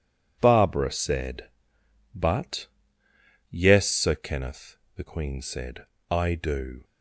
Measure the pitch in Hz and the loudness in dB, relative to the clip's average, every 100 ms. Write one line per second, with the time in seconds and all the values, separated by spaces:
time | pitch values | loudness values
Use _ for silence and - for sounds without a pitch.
0 | _ _ _ _ 120 113 95 73 67 - | _ _ _ _ 6 6 4 2 -2 -4
1 | - 67 65 64 - _ _ _ _ _ | -4 -2 -4 -10 -16 _ _ _ _ _
2 | _ 92 85 107 175 - - _ _ _ | _ -2 0 0 -4 -14 -14 _ _ _
3 | _ _ _ _ _ 90 92 101 - - | _ _ _ _ _ 2 6 6 4 -2
4 | 87 76 - 71 64 - - _ _ - | -2 -2 -4 -6 -6 -12 -20 _ _ -16
5 | - 85 73 67 - 64 64 58 - _ | -10 -8 -6 -8 -10 -10 -12 -14 -20 _
6 | _ 87 87 85 78 69 65 64 - _ | _ -2 -2 -4 -4 -6 -6 -14 -20 _